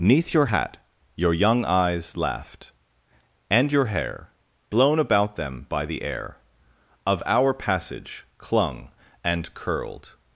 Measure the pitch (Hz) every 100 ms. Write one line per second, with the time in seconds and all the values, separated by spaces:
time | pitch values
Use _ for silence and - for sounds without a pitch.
0 | 90 147 165 160 143 98 60 - _ _
1 | _ - 87 85 101 120 101 92 90 87
2 | 82 - 76 58 - - - _ _ _
3 | _ _ _ _ _ 110 143 143 123 95
4 | 62 50 - _ _ _ _ 107 139 156
5 | 135 104 104 - 71 64 65 76 76 80
6 | 71 60 52 - _ _ _ _ _ _
7 | - 92 - 113 135 131 - 92 - 60
8 | 50 - - _ - 113 82 60 57 _
9 | _ _ 87 85 82 - - 80 55 50
10 | - - _